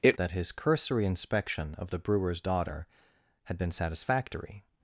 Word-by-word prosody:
It - - +9
that 90 -1 -1
his 90 -1 -1
cursory 145 -8 +3
inspection 90 -4 0
of 90 - -9
the 90 - -3
brewer's 90 -2 0
daughter 90 -4 -2 0.6
had 90 - -7
been 90 -2 -2
satisfactory. 95 +3 -1
90 Hz, 150 wpm, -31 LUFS, 85-100 Hz, 0.6 s, It